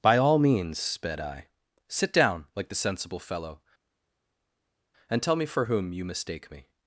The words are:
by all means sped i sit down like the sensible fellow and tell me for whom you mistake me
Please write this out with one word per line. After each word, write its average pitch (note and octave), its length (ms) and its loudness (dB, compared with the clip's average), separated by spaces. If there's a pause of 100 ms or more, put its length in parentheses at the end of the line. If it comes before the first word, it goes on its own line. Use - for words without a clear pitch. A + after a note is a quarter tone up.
by A2+ 160 6
all D3 220 6
means G2 400 2
sped - 400 -6
i C#2+ 280 -8 (400)
sit - 240 -4
down G2+ 440 2
like G2+ 140 -6
the G2+ 60 -8
sensible F2+ 440 -4
fellow E2 420 -8 (1500)
and A#2+ 120 0
tell E3 140 2
me D#3+ 100 0
for B2+ 200 0
whom G#2 280 0
you F2+ 120 -6
mistake F2 460 -8
me D2 180 -18 (180)